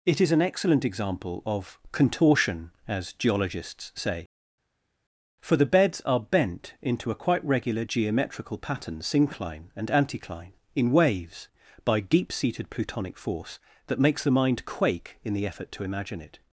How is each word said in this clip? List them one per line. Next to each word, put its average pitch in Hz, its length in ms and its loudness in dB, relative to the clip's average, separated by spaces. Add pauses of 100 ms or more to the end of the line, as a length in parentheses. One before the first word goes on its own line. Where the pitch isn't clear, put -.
It 160 160 0
is 170 120 4
an 160 100 6
excellent 170 420 2
example 95 600 -4
of 104 340 -4 (140)
"Contortion" 131 800 2 (160)
as 98 240 -4
Geologists 101 800 -2
say, 85 300 -4 (1200)
for 160 160 0
the 139 80 4
beds 185 400 4
are 123 160 2
bent 107 500 -2 (100)
into 120 280 -2
a 107 100 -4
quite 175 240 0
regular 120 400 0
geometrical 113 800 -2
pattern 82 400 -8
syncline 90 760 -2
and 104 140 -6
anticline 107 600 -2 (240)
in 123 160 2
waves 113 560 0 (360)
by 110 160 2
deep 156 320 2
seated - 380 -4
plutonic 101 480 -6
force 85 400 -8 (300)
that 135 100 -2
makes 147 240 4
the 143 80 0
mind 131 360 2
quake - 580 -2
in 107 100 -2
the 101 140 0
effort - 240 -10
to - 120 -8
imagine 98 380 -6
it. 76 200 -18 (180)